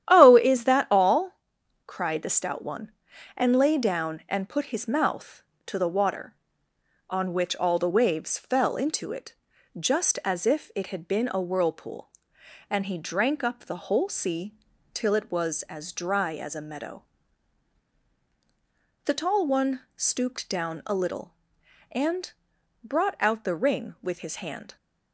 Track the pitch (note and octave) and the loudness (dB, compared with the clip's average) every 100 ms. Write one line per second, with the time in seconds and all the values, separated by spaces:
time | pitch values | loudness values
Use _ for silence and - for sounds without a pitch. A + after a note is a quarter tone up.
0 | - F#4 C4 B3 C4 B3+ A#3 C4 - G3 | 8 10 12 12 6 2 2 2 4 4
1 | F#3 C4 F#4 _ _ _ _ _ - - | 4 2 0 _ _ _ _ _ -20 -6
2 | E3+ D#3+ F3 - F3+ - - D3 G#3+ _ | -4 -4 -2 -2 -2 -6 -8 -10 -12 _
3 | _ - - - B3+ B3+ C#4+ D#4 A#3+ E3+ | _ -20 -20 -2 2 4 4 2 0 -2
4 | D#3+ D#3+ - G3 F#3+ C#4+ - G#3+ - C#4 | -4 -8 -6 -6 -4 -6 -4 -6 -4 -2
5 | B3+ - - - _ _ - F#3+ F3 F#3 | -2 -4 -14 -20 _ _ -8 -2 0 2
6 | G3 - - _ _ _ _ _ _ _ | 0 -2 -14 _ _ _ _ _ _ _
7 | - F#3 F#3 F3+ F3+ - F3+ F3 F3 F#3+ | -8 -4 -2 -2 -2 -2 0 0 2 2
8 | A#3 D#3 - - - C4 G#3 - C#4+ - | 2 0 -4 -8 -2 0 0 0 -4 -4
9 | - - - _ _ _ _ F3+ - D4+ | -6 -8 -10 _ _ _ _ -8 -2 0
10 | - - G3 F3+ G#3+ D4+ - - F#3+ F3+ | 0 -2 -4 -2 0 0 -2 -8 -6 -8
11 | E3+ G3+ B3 F#3+ F3+ F#3 E3+ D#3+ - - | -4 -2 -2 -4 -2 0 0 -2 -12 -14
12 | - - _ _ - - - G3+ G3 F3 | -16 -20 _ _ -20 -20 -4 -4 -2 -6
13 | - E3+ B3 D4 A#3+ B3 - F3 - G#3 | -4 -2 0 0 -4 -6 -10 -10 0 0
14 | G4 - F#3+ E3 G3+ _ _ _ _ - | 0 -2 -2 -4 -8 _ _ _ _ -4
15 | G#3+ G#3+ G#3 F3 E3 D3+ - D#3 E3 - | 0 -2 -2 -4 -2 -4 -8 -12 -10 -8
16 | F3 G3+ F3 D#3+ D3 D#3 D3+ D3 - - | -2 -2 -2 -4 -8 -8 -10 -10 -12 -14
17 | _ _ _ _ _ _ _ _ _ _ | _ _ _ _ _ _ _ _ _ _
18 | _ _ _ _ _ _ _ _ _ _ | _ _ _ _ _ _ _ _ _ _
19 | - C#4+ E4 G#4 D#4 C4 C4+ C4 _ - | -4 -2 0 0 2 0 0 -4 _ -4
20 | - - B3 B3+ - F#3+ E3 E3 - G3 | -2 -2 -4 -6 -6 -4 -4 -8 -4 -2
21 | F3+ - - _ _ _ _ _ _ A#3+ | -2 -4 -12 _ _ _ _ _ _ -2
22 | D4 F#4 F4 _ _ _ _ _ A3 C4+ | -2 -2 -8 _ _ _ _ _ -4 -2
23 | G4 - G#3+ A3 F#3+ E3 C4+ G3+ - - | -2 0 0 0 -4 0 0 0 -6 -8
24 | F3+ E3+ E3 - E3+ C#3 - - _ _ | -8 -6 -6 -6 -8 -10 -14 -20 _ _
25 | _ | _